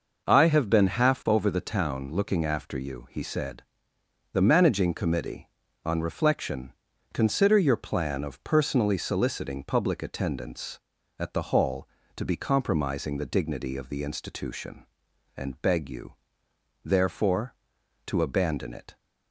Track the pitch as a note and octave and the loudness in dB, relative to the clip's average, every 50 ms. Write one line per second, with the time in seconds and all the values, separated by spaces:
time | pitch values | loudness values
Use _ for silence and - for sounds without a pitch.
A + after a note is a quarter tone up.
0 | _ _ _ _ _ - G#2+ C3+ D#3+ E3+ D3 D3+ B2 G2+ A2 G#2+ G2 F2+ - A#2 | _ _ _ _ _ 4 6 6 6 6 4 2 4 4 4 6 6 4 2 2
1 | B2 C3 C3 - - A#2 G#2+ A2 F2+ G#2 D#2 F2+ - - - G2+ E2+ D2 C#2 C2+ | 2 2 2 2 0 0 0 2 2 2 0 0 -4 -2 -2 0 0 0 -2 -4
2 | C2+ C2+ D2+ F#2 G2+ - G#2 E2+ D#2+ D#2 D2+ D2+ - _ - C2+ C2 C#2 C2 A#1+ | -6 -4 -2 -4 -2 0 0 0 0 0 -2 -4 -4 _ -6 -6 -6 -6 -8 -10
3 | A#1+ - _ D2+ C#2+ - - E2+ C#2 C2+ A#1+ A#1 _ _ _ _ _ _ _ _ | -12 -10 _ -8 -8 -6 -4 -6 -6 -6 -8 -12 _ _ _ _ _ _ _ _
4 | _ _ _ _ _ _ - G2 F#2 G#2+ D3+ F3 F3+ D3+ G#2 G2+ F#2+ F2 E2+ - | _ _ _ _ _ _ 0 4 4 6 6 8 6 6 4 4 0 0 0 0
5 | G2+ E2 E2+ E2 - - A1 - - _ _ _ _ _ _ _ _ E2 E2 E2 | 0 0 0 0 -2 -4 -10 -10 -12 _ _ _ _ _ _ _ _ -4 -2 -2
6 | D#2+ E2 - - D#3+ D3+ D3+ - - - D2 C2 B1+ B1+ - _ _ _ _ _ | -2 -4 -4 0 0 0 0 0 -4 -6 -6 -6 -8 -12 -18 _ _ _ _ _
7 | _ _ - - A2 G#2+ - - G3 G3+ G#3+ G#3 F3+ C#3+ A#2+ - - - - F#2 | _ _ -2 0 0 0 2 2 4 4 4 4 4 4 2 0 -2 -4 -2 0
8 | D#2+ D2+ C#2 C2+ C#2+ C#2+ - - _ - D#3+ D#3 D3 - - B2+ G#2+ G#2 G2+ F2+ | 0 0 -2 -2 -4 -6 -8 -10 _ 2 2 2 2 4 2 2 2 4 2 0
9 | - - G#2 F#2 A2+ C3 - - D2+ C2+ C2+ C#2 C#2 - - B2 G2+ G2 F2 - | 0 -2 0 0 0 0 -2 -4 -6 -6 -6 -8 -6 -2 -2 0 0 0 -4 -4
10 | D#2 - - - G2 E2+ C#2+ B1 A#1+ - - - - - - - _ _ _ _ | -6 -10 -4 -4 -2 -2 -2 -4 -6 -10 -10 -12 -12 -14 -14 -16 _ _ _ _
11 | _ _ _ - F2 - - F2+ E2 - - A2+ E2 C2+ C2 C2+ - _ _ _ | _ _ _ -8 -8 -4 -4 -6 -4 0 2 2 2 2 -2 -8 -10 _ _ _
12 | _ _ _ - - G#2+ F2+ - - - C#3 C3+ B2+ - F#2+ D#2 D2 C#2 C#2 C#2 | _ _ _ -8 -4 -4 -4 -4 -2 -2 -2 0 0 0 0 0 0 -2 -4 -6
13 | - D2 D2 C#2 D2 C#2 - G2 E2 D2 D2 C2 C#2 C2 C2 C2+ C2 C2+ C#2+ C#2+ | -4 -4 -4 -4 -4 0 0 -2 0 0 -4 -4 -4 -6 -6 -6 -6 -6 -6 -4
14 | C#2+ C#2+ - - - - - - - B1+ - - - G1+ G1+ - - _ _ _ | -4 -6 -6 -8 -10 -12 -10 -8 -8 -8 -8 -10 -12 -12 -14 -16 -20 _ _ _
15 | _ _ _ _ _ _ _ - C#2 C2+ C2+ _ - G2 F2+ E2+ C#2+ - B1 A#1+ | _ _ _ _ _ _ _ -8 -8 -8 -8 _ 0 2 2 2 -2 -6 -10 -10
16 | - - - _ _ _ _ _ _ _ _ _ _ _ _ _ _ D2+ F#2+ F#2 | -10 -12 -18 _ _ _ _ _ _ _ _ _ _ _ _ _ _ 2 2 4
17 | F#2 F#2 - - A2 G2 F2+ G2+ A#2+ B2+ _ _ _ _ _ _ _ _ _ _ | 2 2 0 0 0 2 2 0 -2 -6 _ _ _ _ _ _ _ _ _ _
18 | _ - - F2 E2 C#2+ - G2 F2+ E2 D2+ C2+ C2 A#1+ A1+ G1+ - - - _ | _ -2 0 0 0 2 2 0 2 2 0 -2 -4 -8 -10 -12 -14 -18 -20 _
19 | _ _ _ _ _ _ | _ _ _ _ _ _